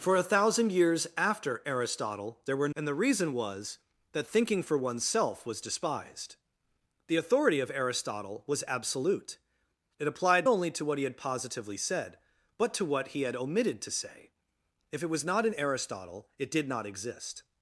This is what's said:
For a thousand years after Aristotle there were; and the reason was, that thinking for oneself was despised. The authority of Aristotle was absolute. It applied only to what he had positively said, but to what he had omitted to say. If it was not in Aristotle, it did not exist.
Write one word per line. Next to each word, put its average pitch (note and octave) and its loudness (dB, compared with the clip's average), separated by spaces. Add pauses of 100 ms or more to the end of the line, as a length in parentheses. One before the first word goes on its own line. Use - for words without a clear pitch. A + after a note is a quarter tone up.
For F#3 4
a F3+ 4
thousand G#3+ 4
years F3 4 (100)
after E3+ 0
Aristotle A#2 -2
there C3+ 0
were; C#3+ 0
and D3+ -4
the D3 -2
reason G3 2
was, G#2 -4 (340)
that D3 -2
thinking A3 2
for D3+ 0
oneself B2+ 0
was A2 -6
despised. - -6 (680)
The E3 4
authority A3 6
of B2+ 0
Aristotle A#2 -4
was C#3+ 0
absolute. C3 -2 (600)
It D3 -2
applied F3+ 4
only F3+ 4
to - -4
what D3 0
he C#3 0
had C3 -2
positively A#2+ -6
said, A2 -4 (400)
but A#3+ 2
to G#3 -2
what C#3+ 0
he C#3+ -2
had B2 -2
omitted C#3+ 0
to G#2+ -8
say. - -8 (580)
If D3+ -4
it E3 -2
was D3+ -2
not G3+ 2
in G#3+ 2
Aristotle, A2 -4
it C3+ -4
did D3+ 0
not A#2+ -2
exist. G#2 -10 (180)